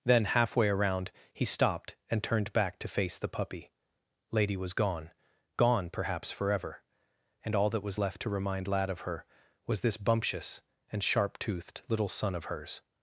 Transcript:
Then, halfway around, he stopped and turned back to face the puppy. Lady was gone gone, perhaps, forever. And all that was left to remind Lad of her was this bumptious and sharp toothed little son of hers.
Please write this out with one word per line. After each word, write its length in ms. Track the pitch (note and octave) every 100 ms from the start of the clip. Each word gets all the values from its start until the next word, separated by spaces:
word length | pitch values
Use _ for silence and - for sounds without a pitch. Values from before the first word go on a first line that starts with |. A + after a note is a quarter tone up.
Then, 220 | A#2+ B2
halfway 420 | G#2 B2 A#2 - G#2+
around, 440 | G2 G2+ F#2 F#2 - -
he 140 | -
stopped 500 | A#2+ - B2 F2 - - _
and 140 | A2
turned 300 | - A2+ G2+
back 260 | - F#2+ -
to 80 | -
face 320 | - F#2 -
the 80 | G#2
puppy. 440 | - G2 F2 - _ _ _ _ _ _
Lady 260 | A2+ G#2 F#2+
was 160 | F#2
gone 380 | - G#2 E2+ D#2+ _ _ _ _ -
gone, 340 | B2 A2+ F2+
perhaps, 400 | - F#2+ F2 -
forever. 500 | - G2+ G2+ E2 - _ _ _ _ _ _
And 80 | G#2+
all 160 | G#2+ G#2
that 140 | G#2
was 160 | G2+ F#2+
left 240 | G2 -
to 80 | G#2+
remind 400 | G2+ G2 F#2+ F#2+
Lad 200 | G2 F#2+
of 120 | F2+
her 240 | - - - _ _ _ -
was 140 | A2
this 160 | A#2 -
bumptious 640 | G#2 A2+ - F2+ - - _ _ _
and 140 | G#2+
sharp 340 | - A#2 G2+ -
toothed 440 | - F2+ - - -
little 180 | A2 G2+
son 260 | - G2+
of 120 | F2+
hers. 360 | - D#2+ D2+ - _ _